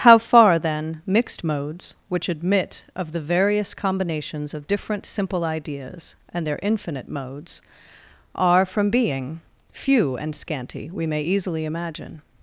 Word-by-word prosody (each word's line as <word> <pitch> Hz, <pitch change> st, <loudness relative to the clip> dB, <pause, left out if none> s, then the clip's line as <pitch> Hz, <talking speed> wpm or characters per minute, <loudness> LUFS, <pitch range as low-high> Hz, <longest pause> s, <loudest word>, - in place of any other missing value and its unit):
How 235 Hz, -2 st, +12 dB
far 225 Hz, -5 st, +8 dB
then 155 Hz, 0 st, -3 dB
mixed 215 Hz, +2 st, +1 dB
modes, 150 Hz, +1 st, -3 dB, 0.2 s
which 180 Hz, -2 st, -1 dB
admit 180 Hz, +3 st, 0 dB
of 180 Hz, -4 st, -5 dB
the 170 Hz, -, -3 dB
various 195 Hz, +6 st, +2 dB
combinations 160 Hz, -6 st, -2 dB
of 145 Hz, -1 st, -9 dB
different 205 Hz, +3 st, -2 dB
simple 190 Hz, -4 st, -1 dB
ideas, 160 Hz, 0 st, -5 dB, 0.2 s
and 170 Hz, -2 st, -3 dB
their 150 Hz, -, -2 dB
infinite 190 Hz, -, -2 dB
modes, 140 Hz, +4 st, -5 dB, 0.7 s
are 180 Hz, +1 st, +5 dB
from 205 Hz, +2 st, 0 dB
being 160 Hz, -, 0 dB, 0.3 s
few 230 Hz, -, +2 dB
and 150 Hz, +3 st, -3 dB
scanty, 145 Hz, -1 st, -4 dB
we 165 Hz, -, -3 dB
may 155 Hz, -1 st, -1 dB
easily 175 Hz, -2 st, 0 dB
imagine. 160 Hz, -1 st, -6 dB
170 Hz, 140 wpm, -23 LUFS, 150-195 Hz, 0.7 s, How